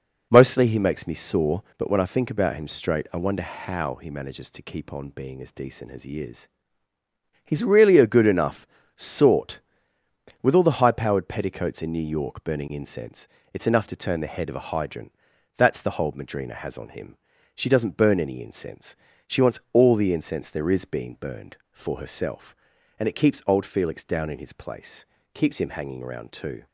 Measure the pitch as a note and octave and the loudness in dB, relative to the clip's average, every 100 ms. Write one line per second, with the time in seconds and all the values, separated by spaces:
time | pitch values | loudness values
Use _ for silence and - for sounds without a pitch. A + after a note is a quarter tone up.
0 | _ _ _ A#2 B2+ - B2 A2 F#2+ D2+ | _ _ _ 10 10 6 2 2 0 0
1 | - D#2 - F#2 D2+ F2 _ _ - G2 | -6 -6 -2 0 0 -2 _ _ -2 0
2 | F#2 C3 B2 G#2+ F2+ D#2 D2+ - - D#2 | 0 -2 -2 -2 -2 -2 -10 -8 -4 -4
3 | - F2 F#2 G2 F2 - - F2+ D2+ B1+ | -4 -4 -4 -4 -6 -12 -8 -6 -6 -6
4 | E2 C#2+ C2+ B1+ C2 - - D#2+ - C#2+ | -10 -10 -10 -12 -14 -16 -12 -12 -10 -12
5 | C#2 C#2 C2+ C2 B1+ - C2+ - A#1+ C2 | -12 -12 -12 -12 -16 -12 -12 -12 -14 -16
6 | C2+ D2 B1+ A#1+ - _ _ _ _ _ | -12 -10 -10 -14 -20 _ _ _ _ _
7 | _ _ _ _ _ D3+ G#3+ G#3 G#3 F3 | _ _ _ _ _ -2 4 6 8 8
8 | A2+ A#2+ G#2+ F2+ D2 - _ _ _ _ | 8 6 6 4 0 -4 _ _ _ _
9 | - - C#3+ D#2+ - - _ _ _ _ | -8 4 6 4 -2 -18 _ _ _ _
10 | _ _ - _ B2+ F3 E3 B2 B2 - | _ _ -20 _ 2 4 2 4 2 2
11 | A2+ G2+ - - F#2 - F2 - E2 E2 | 0 0 -2 -6 -6 -4 -6 -4 -6 -4
12 | D#2 D#2 C2+ - - D2 C#2+ D2 C#2 - | -4 -4 -4 -8 -6 -6 -6 -8 -8 -10
13 | A1+ - - _ _ - A#2 A#2 - F#2 | -12 -14 -18 _ _ -4 2 2 0 -8
14 | - E2+ D2+ - D2+ C2 - E2 D2 A#1+ | -4 -4 -4 -6 -6 -8 -6 -6 -6 -10
15 | G1+ _ _ _ _ - - - G2 - | -16 _ _ _ _ 2 2 2 -6 -4
16 | D#2+ C2+ C2+ D2 B1+ A1 C#2+ C2 A1 G#1+ | -4 -4 -10 -8 -8 -10 -10 -12 -14 -14
17 | G1+ - _ _ _ - B2 B2+ A2+ - | -16 -20 _ _ _ -10 2 2 2 2
18 | G#2+ F#2+ C#2+ B1+ A1 - - - - - | 4 4 0 -8 -12 -12 -14 -14 -18 -20
19 | _ _ _ - B2+ - _ A#2 B2+ A2 | _ _ _ 2 2 2 _ 6 6 6
20 | G2 E2 - D#2+ - D#2 D#2 F#2 - C#2+ | 2 0 -2 -8 -6 -4 0 0 0 -8
21 | B1 A#1+ C#2+ A1+ G#1 - _ _ - C2+ | -8 -10 -10 -10 -16 -20 _ _ -8 -8
22 | C2+ - D#2+ G#1+ - _ _ _ _ _ | -8 -6 -6 -6 -18 _ _ _ _ _
23 | A2 - D3+ - - G2 F#2+ G2+ E2+ - | -6 2 0 2 0 0 0 -2 -2 -4
24 | - E2 D#2 C#2 C2+ - - A1 - - | -6 -4 -4 -8 -12 -14 -14 -12 -12 -14
25 | - _ _ - D3+ - D#2+ - C#2 B1+ | -18 _ _ -4 -2 -2 -6 -6 -10 -10
26 | B1 A#1+ A1+ - D2+ A#1 _ | -10 -10 -12 -12 -10 -10 _